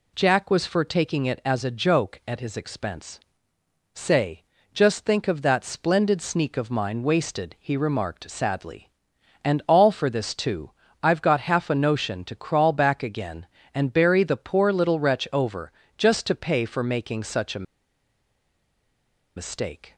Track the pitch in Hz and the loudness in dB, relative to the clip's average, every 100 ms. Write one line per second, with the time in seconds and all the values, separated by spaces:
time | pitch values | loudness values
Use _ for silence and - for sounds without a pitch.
0 | _ - 185 196 - 185 - 170 156 180 | _ 0 2 2 2 0 2 -2 0 0
1 | 156 151 127 117 135 127 127 117 180 160 | 0 -2 -2 -2 -2 -2 -2 -2 2 2
2 | 101 - - 120 120 104 - - 110 82 | 0 -8 -10 -8 -8 -10 -12 -8 -8 -8
3 | - - _ _ _ _ _ _ _ - | -12 -20 _ _ _ _ _ _ _ -12
4 | - 147 95 78 _ _ _ - 208 - | 0 0 0 -10 _ _ _ 4 4 4
5 | - 208 202 160 139 127 - - 165 190 | -2 0 0 0 0 0 -2 -6 0 2
6 | 208 190 - 170 151 - 113 120 101 117 | 2 0 -2 -2 -2 -2 -2 -2 -2 -2
7 | 131 165 - - 87 - - 139 151 139 | 0 0 0 -8 -10 -12 -6 -2 0 0
8 | 92 - - - 117 92 82 53 _ _ | -2 -6 -16 -4 -2 -2 -8 -14 _ _
9 | _ _ _ _ 143 147 - 170 208 - | _ _ _ _ -2 0 4 6 6 4
10 | 143 113 107 - 131 90 67 _ _ _ | -2 -2 -6 -6 -4 -4 -8 _ _ _
11 | 160 165 170 143 147 175 - 143 147 147 | 0 2 2 2 2 -2 0 0 2 0
12 | - 92 90 117 - 151 160 147 139 139 | -2 -8 -10 -14 -2 2 2 4 0 0
13 | 120 104 90 82 85 _ _ - 139 165 | -6 -8 -10 -12 -16 _ _ -4 0 2
14 | 170 185 185 139 - 190 202 190 170 160 | 4 4 2 -2 0 2 2 2 2 2
15 | 143 131 - 139 123 95 80 _ _ _ | 2 0 -2 -2 -2 -4 -14 _ _ _
16 | 208 220 - 165 - 143 113 - 123 120 | 2 2 -2 -4 0 -2 0 -2 -2 -4
17 | - 110 104 117 107 104 92 _ _ _ | -4 -8 -4 -4 -4 -8 -10 _ _ _
18 | _ _ _ _ _ _ _ _ _ _ | _ _ _ _ _ _ _ _ _ _
19 | _ _ _ - - - 98 73 - | _ _ _ -14 -12 -8 -8 -8 -20